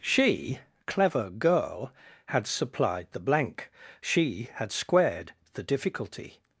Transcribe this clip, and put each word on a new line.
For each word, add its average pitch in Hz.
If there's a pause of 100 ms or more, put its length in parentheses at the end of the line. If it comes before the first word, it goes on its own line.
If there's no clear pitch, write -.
She, 135 (280)
clever 151
girl! 110 (320)
had 120
supplied 101
the 98
blank; 135 (300)
she 120
had 110
squared 143 (200)
the 104
difficulty. - (180)